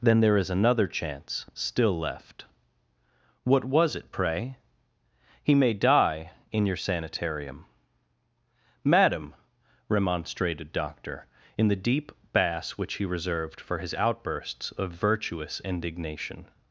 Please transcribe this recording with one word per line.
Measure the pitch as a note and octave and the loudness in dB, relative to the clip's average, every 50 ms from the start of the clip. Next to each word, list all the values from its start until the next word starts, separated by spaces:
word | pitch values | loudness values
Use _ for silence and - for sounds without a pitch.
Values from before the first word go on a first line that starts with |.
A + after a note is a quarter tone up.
"Then | A#2+ A#2 A2+ A2+ | 6 6 6 6
there | A2+ G#2+ G#2 | 6 6 6
is | G2+ F#2 F2 | 4 2 2
another | F#2 F#2 G#2+ A#2+ B2 A#2 G2+ | 0 2 4 4 4 2 0
chance | E2+ - - F2 D#2 C#2+ C#2 - - - - - - _ | -2 -2 -6 -6 -6 -8 -10 -10 -12 -12 -12 -12 -14 _
still | - - - _ - A#2 G#2+ F2+ | -10 -10 -4 _ 2 2 2 2
left." | E2 D#2+ D2 B1+ - - - - - - _ _ _ _ _ _ _ _ _ _ _ _ _ _ _ _ _ _ _ _ | 0 -4 -6 -6 -8 -14 -20 -20 -20 -20 _ _ _ _ _ _ _ _ _ _ _ _ _ _ _ _ _ _ _ _
"What | B2 C3 C3+ - | 2 2 2 2
was | C3 C3 D#3 E3+ D#3 - | 2 2 2 2 2 -2
it, | E2+ - _ | -8 -12 _
pray?" | - - F#2 E2+ D#2+ F#2 A2+ C3 C3 _ _ _ _ _ _ _ _ _ _ _ _ _ _ _ _ _ | -4 -2 0 0 0 -2 -4 -6 -10 _ _ _ _ _ _ _ _ _ _ _ _ _ _ _ _ _
"He | _ - C#3+ | _ 4 4
may | C#3 C3+ A#2+ | 6 6 4
die | A2 G2+ A#2+ B2+ C#3+ C#3+ G#2+ E2 D#2 D#2 E2 E2+ - _ _ _ | 2 2 4 4 4 4 4 2 0 -4 -10 -14 -18 _ _ _
in | - G#2+ G#2 | 0 0 2
your | G2 F#2 | 2 0
Sanitarium." | F2 - - F2+ E2+ E2 D#2 - - F2 E2 D#2 D2 D2 C#2 C2+ D2 E2 _ _ _ _ _ _ _ _ _ _ _ _ _ _ _ _ _ _ _ _ _ _ _ _ | -2 -2 -2 -2 -2 -2 -6 -6 -6 -4 -4 -4 -4 -8 -8 -10 -14 -16 _ _ _ _ _ _ _ _ _ _ _ _ _ _ _ _ _ _ _ _ _ _ _ _
"Madam!" | C#3+ E3 F#3+ G3 D3 F#2 D#2+ D#2 - - _ _ _ _ _ _ _ _ _ _ _ | 4 6 6 6 4 2 -2 -6 -12 -14 _ _ _ _ _ _ _ _ _ _ _
remonstrated | A2 G2+ G2 F2+ F2+ F2 D#2+ - - - F#2 F2 E2 D2+ D#2 D2+ | 2 2 2 2 0 -2 -4 -8 -4 -2 -2 -2 -2 -4 -8 -6
doctor, | - F2 D2+ D2+ D2 _ - D#2+ C#2 - - _ _ _ _ _ _ | -4 -4 -4 -4 -8 _ -12 -12 -12 -12 -14 _ _ _ _ _ _
in | - A2+ G#2 | 2 2 2
the | G#2 | 2
deep | F#2+ F#2+ A#2 B2+ D3+ D3 - - _ _ _ | 2 0 0 0 0 -2 -8 -20 _ _ _
bass | - G2+ F#2 E2+ E2 E2 - - - - | 0 2 2 2 -2 -4 -8 -10 -6 -6
which | F#2+ - - | -6 -6 -4
he | - G2+ | -4 -2
reserved | F2+ F2+ E2+ E2 F2+ E2+ E2 D#2+ D#2+ - - | -2 -2 -4 -2 -2 -2 -2 -4 -6 -8 -16
for | - - F2+ E2 | -6 -6 -4 -4
his | E2+ E2 | -4 -6
outbursts | D#2+ E2 G#2 A#2 A2+ - _ E2 D#2 D2 - - - _ - - | -4 0 0 0 -2 -2 _ -6 -6 -4 -6 -10 -12 _ -12 -10
of | - - G2 F#2 | -6 -6 -6 -6
virtuous | F2 F2+ - G#2 A2 A2 - - - D#2+ D#2 D2+ - - | -4 -2 0 0 0 0 -2 -8 -6 -8 -8 -8 -10 -8
indignation. | - F#2+ F#2 F2 D2+ E2+ E2 E2+ E2 D#2 D#2 - - - D2+ D#2 E2 - _ _ _ _ | -6 -4 -4 -4 -4 -6 -6 -6 -6 -6 -6 -8 -10 -12 -12 -14 -16 -20 _ _ _ _